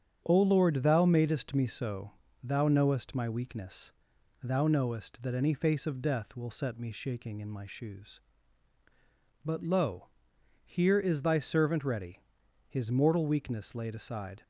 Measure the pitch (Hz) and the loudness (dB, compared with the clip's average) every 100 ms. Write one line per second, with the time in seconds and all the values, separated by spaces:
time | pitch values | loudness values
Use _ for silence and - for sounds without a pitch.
0 | _ _ - 180 196 190 180 139 143 160 | _ _ 2 4 6 6 4 4 4 6
1 | 175 165 156 151 - 135 127 - 113 98 | 6 6 4 0 0 0 0 -2 -4 -6
2 | 101 _ _ _ 123 139 147 143 139 135 | -10 _ _ _ -4 0 4 4 4 0
3 | - 127 117 113 123 113 92 - - _ | -4 -4 -4 -4 -6 -8 -10 -14 -18 _
4 | _ _ _ _ 123 131 156 147 127 113 | _ _ _ _ -4 0 2 2 0 -4
5 | - - 123 123 143 143 160 151 160 131 | -10 -8 -6 0 0 0 0 0 -4 -4
6 | 147 127 104 120 120 - 131 117 120 107 | -2 -4 -6 -10 -10 -6 -6 -6 -8 -6
7 | 139 120 117 107 104 104 101 - 113 98 | -6 -6 -8 -8 -8 -10 -12 -12 -12 -12
8 | 104 - _ _ _ _ _ _ _ _ | -18 -20 _ _ _ _ _ _ _ _
9 | _ _ _ _ 156 160 170 185 135 87 | _ _ _ _ -6 -4 0 0 0 -4
10 | - _ _ _ _ _ _ - 175 202 | -16 _ _ _ _ _ _ 0 2 2
11 | 185 151 156 160 - 160 151 160 139 110 | 2 0 0 0 0 2 2 0 -2 -4
12 | 90 92 _ _ _ _ _ 135 113 127 | -6 -14 _ _ _ _ _ -6 0 4
13 | 151 170 151 151 - 113 - 117 113 107 | 4 4 2 -2 -2 -6 -6 -8 -8 -8
14 | - 113 95 98 | -8 -8 -8 -12